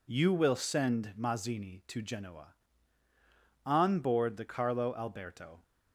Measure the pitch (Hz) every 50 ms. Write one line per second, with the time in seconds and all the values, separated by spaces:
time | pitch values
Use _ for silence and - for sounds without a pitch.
0 | _ - 120 131 160 190 190 170 160 139 127 - - - - 151 135 127 120 117
1 | 107 104 92 104 117 120 117 113 95 120 117 107 101 95 92 90 _ - - 120
2 | 107 98 120 104 98 92 85 76 73 - _ _ _ _ _ _ _ _ _ _
3 | _ _ _ _ _ _ _ _ _ _ _ _ _ 135 143 160 175 190 196 175
4 | 131 135 120 117 117 117 110 101 113 - - - 123 123 123 123 120 120 - 113
5 | 113 117 101 107 92 87 - - 90 82 82 82 _ _ _ _ _ _